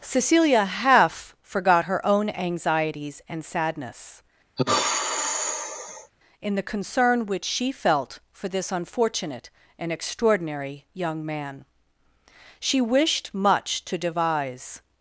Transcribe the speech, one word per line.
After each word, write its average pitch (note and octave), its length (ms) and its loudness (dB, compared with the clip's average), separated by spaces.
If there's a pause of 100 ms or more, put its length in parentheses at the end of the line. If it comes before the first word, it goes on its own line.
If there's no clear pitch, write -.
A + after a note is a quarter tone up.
Cecilia C4+ 600 4
half G3 760 4
forgot F3+ 420 2
her F3 240 -2
own G#3 220 2
anxieties D#3+ 960 -2
and D#3+ 160 -8
sadness, D#3 800 -6 (2250)
in G3+ 140 -2
the G3 80 0
concern A#3+ 640 0
which G3 180 -4
she B3+ 260 -2
felt D3+ 480 0 (140)
for - 160 -8
this F#3 220 -4
unfortunate F3+ 800 -2 (260)
and E3+ 160 -4
extraordinary D3+ 1000 -2
young D#3+ 280 -4
man. C#3+ 420 -8 (920)
She - 220 0
wished C4 540 2
much G3 500 0
to F3+ 140 -4
devise D#3+ 840 -2 (200)